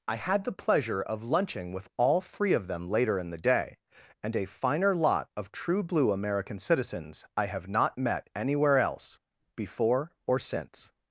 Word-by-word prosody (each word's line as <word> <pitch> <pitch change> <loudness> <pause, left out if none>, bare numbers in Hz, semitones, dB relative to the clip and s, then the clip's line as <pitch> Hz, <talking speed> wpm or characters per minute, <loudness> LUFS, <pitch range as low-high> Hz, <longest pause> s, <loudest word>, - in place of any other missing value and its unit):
I 110 - 0
had 190 - 0
the - - -3
pleasure 115 - +1
of 110 +2 -5
lunching 125 - -1
with 95 +1 -8
all 130 +9 +5
three 200 +1 0
of 95 - +1
them 85 -1 -5
later 110 -1 +2
in 90 -1 -6
the 85 - -7
day, 80 - +2 0.5
and 110 +2 -3
a 100 - 0
finer 150 - +1
lot 160 -3 +2
of 105 -1 -7
true 185 +4 -1
blue 160 - +3
American 100 0 -2
citizens 95 - -1
I 105 - +3
have 95 -2 -6
not 105 +4 +2
met 130 -2 -1
anywhere 145 +1 +3
else, - - -1 0.4
before 125 +8 0 0.2
or 130 +1 +3
since. - - -7
115 Hz, 180 wpm, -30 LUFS, 95-150 Hz, 0.5 s, all